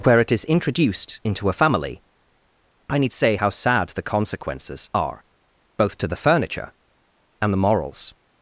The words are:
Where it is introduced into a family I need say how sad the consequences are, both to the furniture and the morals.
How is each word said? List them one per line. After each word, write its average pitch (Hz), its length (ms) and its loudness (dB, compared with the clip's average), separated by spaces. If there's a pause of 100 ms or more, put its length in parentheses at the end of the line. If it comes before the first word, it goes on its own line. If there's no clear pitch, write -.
Where 120 160 6
it 117 120 2
is 117 140 0
introduced 139 760 0
into 101 240 -2
a 92 60 2
family 87 480 0 (880)
I 143 80 0
need 135 160 0
say 113 240 2
how 101 160 0
sad 110 400 0
the - 120 -6
consequences - 920 -4
are, 73 300 -4 (520)
both 104 220 0
to 92 100 -2
the 82 80 -4
furniture - 560 0 (720)
and 104 100 0
the 98 60 2
morals. 95 560 0 (280)